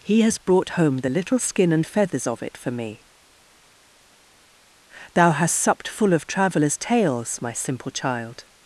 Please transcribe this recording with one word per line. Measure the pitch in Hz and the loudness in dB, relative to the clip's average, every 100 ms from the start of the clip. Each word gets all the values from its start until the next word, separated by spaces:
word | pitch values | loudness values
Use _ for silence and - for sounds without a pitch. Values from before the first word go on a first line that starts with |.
He | - 220 | 2 4
has | 220 - | 4 0
brought | - 185 - | 2 2 2
home | - 156 131 | 0 2 2
the | 127 | -2
little | 147 175 254 | -4 0 -2
skin | - - 180 | 0 0 2
and | 160 | 2
feathers | 156 208 196 131 135 | 0 0 0 -2 -4
of | 117 | -6
it | - - | -8 -8
for | 131 | -8
me." | 120 113 107 _ _ _ _ _ _ _ _ _ _ _ _ _ _ _ _ _ _ _ - - | -6 -8 -12 _ _ _ _ _ _ _ _ _ _ _ _ _ _ _ _ _ _ _ -20 -4
"Thou | - 170 | 4 4
hast | 147 165 - | 4 0 2
supped | - - - | 0 0 -4
full | - 208 | -2 2
of | 165 | 2
travellers' | - - 190 165 147 - | 0 -2 0 2 0 -2
tales, | - 240 185 120 113 - | 0 2 2 0 -4 -8
my | 120 | -8
simple | 110 - 127 139 | -6 -6 -6 -8
child." | - 143 120 113 123 - _ | -6 -4 -4 -8 -14 -20 _